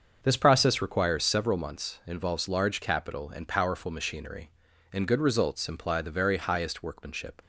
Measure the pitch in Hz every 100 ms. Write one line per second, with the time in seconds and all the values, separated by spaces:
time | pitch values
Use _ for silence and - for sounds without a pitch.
0 | _ _ 135 131 147 131 131 - 95 -
1 | 87 80 - 107 113 92 73 - - -
2 | - 87 90 85 - 92 101 - - 78
3 | - 71 73 - - 98 92 87 90 80
4 | - 78 - - - _ _ _ _ 98
5 | 95 123 151 113 78 - - 80 87 82
6 | 80 80 95 95 - 90 82 - 82 -
7 | 73 - - -